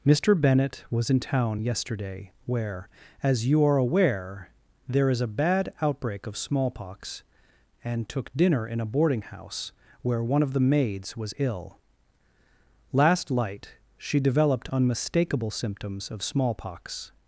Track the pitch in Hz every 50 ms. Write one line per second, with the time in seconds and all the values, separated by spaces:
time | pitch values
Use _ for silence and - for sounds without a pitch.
0 | _ 135 151 - - 214 208 170 143 135 131 131 135 135 - - - - 117 117
1 | 117 - 135 127 - - - 131 120 113 107 104 107 123 117 - - - 120 98
2 | 101 98 95 95 98 95 _ _ _ 123 123 120 110 107 98 92 92 - _ -
3 | - - - - - 135 131 113 113 127 147 156 147 147 143 139 127 120 147 196
4 | 190 143 107 95 92 92 98 95 90 - _ _ _ _ _ _ _ - 123 139
5 | 139 135 127 117 123 110 104 120 147 170 185 190 190 - - - 156 151 139 _
6 | - 117 101 98 - 110 101 - - - 143 139 135 127 - - 101 92 98 -
7 | - - - - _ _ _ _ _ _ _ _ _ _ _ _ - 117 120 117
8 | 113 - - 135 117 - - 131 170 185 156 120 110 113 117 117 113 107 110 139
9 | 160 156 135 113 - - - 92 90 92 - - - - _ _ _ _ - _
10 | - 123 120 117 117 117 135 147 151 135 131 139 127 131 143 147 135 110 98 98
11 | 95 - - 113 110 101 - - 139 131 107 90 85 87 - _ _ _ _ _
12 | _ _ _ _ _ _ _ _ _ _ _ _ _ _ _ _ _ _ - 131
13 | 143 160 180 175 - - 131 123 113 98 101 107 - - - _ _ _ _ _
14 | - - - 147 131 139 120 147 156 147 131 117 - - 131 131 127 123 120 -
15 | - - - 170 175 - - 123 113 110 - - - 107 98 - - 101 98 98
16 | - - 113 101 - - - 135 131 123 110 - - 95 85 - _ - - -
17 | - - _ _ _